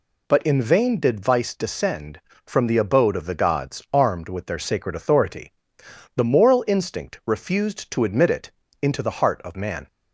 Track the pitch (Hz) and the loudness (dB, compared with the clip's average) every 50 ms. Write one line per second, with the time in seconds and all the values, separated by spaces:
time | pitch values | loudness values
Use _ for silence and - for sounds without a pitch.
0 | _ _ _ _ _ _ 151 - - 151 143 135 117 110 160 202 240 254 240 170 | _ _ _ _ _ _ 0 2 2 2 0 0 2 2 2 2 2 0 -2 0
1 | - 131 113 101 95 - 127 123 120 - - _ 110 104 - - - 190 131 80 | 0 -2 -2 0 0 0 0 0 0 -6 -6 _ -8 -6 -4 -4 -4 -4 -4 -4
2 | 73 76 76 - _ _ _ _ _ - - 135 123 113 113 113 107 95 135 135 | -10 -12 -14 -16 _ _ _ _ _ -2 0 0 0 2 2 0 2 4 2 4
3 | 123 107 92 92 78 87 90 78 101 87 82 71 67 65 - - - _ - 139 | 4 4 0 -2 -4 -6 -2 0 0 0 0 0 -4 -8 -12 -16 -8 _ 2 2
4 | 135 113 92 87 82 - 92 90 - - 90 80 - - 110 98 - 95 82 82 | 2 2 0 -4 -8 -8 -10 -10 -6 -8 -8 -8 -4 -4 -4 -4 -4 -6 -8 -6
5 | - - 151 143 110 76 - - - - _ _ _ _ _ _ - - - - | 0 2 4 4 4 0 -4 -14 -18 -18 _ _ _ _ _ _ -20 -20 -20 -20
6 | - _ _ - 117 117 127 156 208 254 262 247 - - 202 196 180 - - - | -20 _ _ -2 0 4 4 6 6 6 4 4 2 0 0 0 -2 -4 -8 -10
7 | 71 - - - _ - 110 - - - 180 202 208 214 202 - - _ - 135 | -10 -10 -18 -10 _ -2 -2 -2 -2 -4 -2 -2 -2 -2 -6 -8 -14 _ -2 0
8 | 117 101 95 120 165 143 85 - - - _ _ _ _ _ _ - 143 139 - | 0 0 2 2 2 2 2 -4 -6 -16 _ _ _ _ _ _ -2 -2 -2 -2
9 | 101 110 - - - 113 82 - - 98 - 95 98 107 87 73 - _ _ _ | -4 -6 -2 0 0 0 0 -2 -10 -12 -8 -6 -6 -6 -6 -8 -10 _ _ _
10 | _ _ | _ _